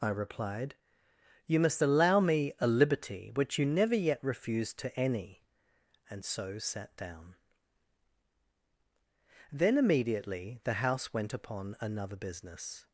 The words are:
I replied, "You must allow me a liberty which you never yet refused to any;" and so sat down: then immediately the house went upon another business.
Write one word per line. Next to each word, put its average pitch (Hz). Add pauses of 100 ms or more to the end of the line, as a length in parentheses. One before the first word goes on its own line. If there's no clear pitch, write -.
I 110
replied, 104 (680)
"You 160
must 160
allow 160
me 156
a 127
liberty 117
which 135
you 143
never 202
yet 160
refused 113
to -
any;" 113 (680)
and 98
so 98
sat -
down: 87 (2250)
then 185
immediately 113
the 120
house 127
went 107
upon 101
another 104
business. 90